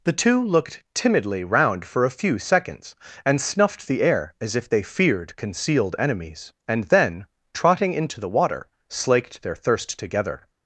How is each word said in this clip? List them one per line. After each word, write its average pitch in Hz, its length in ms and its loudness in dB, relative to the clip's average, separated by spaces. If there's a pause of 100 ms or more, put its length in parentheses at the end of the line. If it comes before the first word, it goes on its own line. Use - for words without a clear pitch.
The 170 100 0
two 247 300 2
looked 175 400 0 (120)
timidly 101 480 0
round 98 420 2
for 127 200 0
a 131 40 0
few 139 300 -2
seconds, - 560 -2 (280)
and 139 160 2
snuffed - 480 0
the 131 140 0
air 110 400 0
as 110 140 -6
if 120 160 -2
they 107 120 2
feared 101 540 -2
concealed 104 640 -2
enemies, 90 540 -6 (140)
and 113 180 -2
then, 101 400 2 (280)
trotting 180 380 2
into 151 300 -4
the 92 80 -6
water, 110 380 -2 (200)
slaked - 540 -2
their 85 140 -6
thirst - 440 -4
together. 95 500 -6 (180)